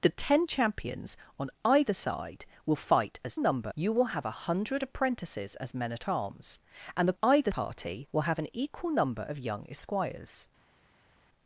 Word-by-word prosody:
The - - +7
ten 295 +4 +4
champions 250 -8 +1 0.2
on - - -5
either 275 -5 +6
side 190 - +1 0.2
will - - +3
fight - - +2
as - - -6
number; 120 - +1
you 195 +9 0
will 250 0 +3
have - - -4
a - - -6
hundred 210 +11 -1
apprentices 245 - -1
as 130 -1 -5
men 120 -2 -3
at 115 - -8
arms, 100 -1 -1 0.4
and 180 0 +4
the 185 0 0
either 265 -2 +6
party 140 -7 -4
will 155 - +3
have 165 +1 0
an 155 - -2
equal 295 +7 -4
number 125 - +1
of 150 - -7
young 110 -6 -6
esquires. - - 0
185 Hz, 170 wpm, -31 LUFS, -, 0.4 s, The